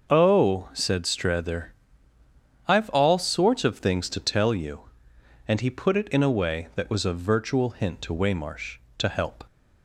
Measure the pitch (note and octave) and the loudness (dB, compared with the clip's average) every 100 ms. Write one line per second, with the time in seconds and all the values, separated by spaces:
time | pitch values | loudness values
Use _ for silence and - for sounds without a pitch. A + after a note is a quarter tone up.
0 | _ D3+ F3+ G3+ A2 F#2+ - - - F#2 | _ 4 6 6 4 2 -4 -6 -2 -2
1 | E2+ - F#2 E2+ E2+ E2+ - _ _ _ | -2 -2 0 -2 -2 -6 -8 _ _ _
2 | _ _ _ _ _ _ - G3+ A3 C#3 | _ _ _ _ _ _ 0 0 2 2
3 | D3 F3+ - - F#3+ B3+ B2+ - G2+ F#2 | 4 4 0 2 2 4 0 0 0 0
4 | - - - G#2 G#2+ G#2 D2+ C#2+ - _ | -2 -4 -2 0 0 0 -6 -10 -18 _
5 | _ - _ - - G#2+ B2 - - G3 | _ -20 _ -16 -4 -2 -2 -2 -2 -2
6 | G#3+ C#3 C#3 A2+ E2+ D#2+ E2 - - G#2+ | -2 0 0 0 -2 -4 -6 -8 -4 -2
7 | G2 F2 F2+ A2 - C3 B2 - F#2+ D2+ | -2 -4 0 0 0 -2 -2 -2 -4 -4
8 | - E2 G2 F2+ D2+ - - - _ - | -8 -2 0 -2 -6 -10 -14 -14 _ -6
9 | G2+ - E2+ - - _ _ _ | -4 -2 -6 -8 -20 _ _ _